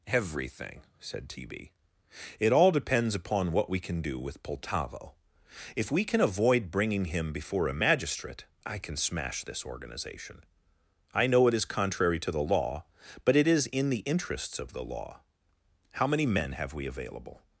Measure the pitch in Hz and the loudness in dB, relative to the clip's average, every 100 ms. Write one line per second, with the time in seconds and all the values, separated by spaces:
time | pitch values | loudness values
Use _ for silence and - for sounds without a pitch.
0 | - 127 92 76 65 - 50 50 - _ | 0 -2 0 -6 -6 -8 -12 -12 -20 _
1 | - - - - 64 - - _ _ _ | -12 -10 -10 -12 -12 -14 -16 _ _ _
2 | _ - - - 110 131 185 156 - 127 | _ -18 -16 0 4 8 8 6 2 2
3 | 117 101 - 104 90 87 - 92 - 85 | 2 -2 -2 0 2 2 2 -4 -2 -2
4 | 76 64 67 - - 71 - 87 65 - | -2 -4 -6 -8 -8 -8 -4 -2 -2 -8
5 | - _ _ _ _ - - - 107 160 | -14 _ _ _ _ -18 -10 -6 0 0
6 | 214 226 139 95 113 123 95 92 110 101 | 2 2 2 4 4 4 2 0 0 0
7 | 87 85 80 76 - 98 76 69 135 151 | -2 -2 -2 -6 -4 0 0 0 2 2
8 | 87 - - - - _ - 110 - 73 | 0 -6 -10 -14 -18 _ -10 -10 -8 -4
9 | - 85 65 - - - 65 62 58 57 | -4 -4 -4 -6 -8 -10 -10 -12 -12 -10
10 | - - - - - _ _ _ _ _ | -10 -12 -14 -16 -20 _ _ _ _ _
11 | _ 104 123 123 123 113 - - 98 - | _ 0 4 8 8 6 0 0 0 2
12 | 87 85 - 80 76 95 60 73 - _ | 2 2 0 -2 2 2 0 -6 -10 _
13 | - - - 139 151 160 139 131 139 117 | -20 0 4 6 6 2 2 -2 0 -2
14 | 139 175 - 65 - - 64 64 60 58 | 0 -2 -2 -6 -6 -8 -8 -8 -6 -8
15 | 50 50 _ _ _ _ _ _ _ - | -10 -16 _ _ _ _ _ _ _ 0
16 | 135 151 143 92 67 67 69 76 67 65 | 2 2 2 2 0 -4 -6 -6 -6 -6
17 | 62 52 - - _ _ | -10 -10 -14 -18 _ _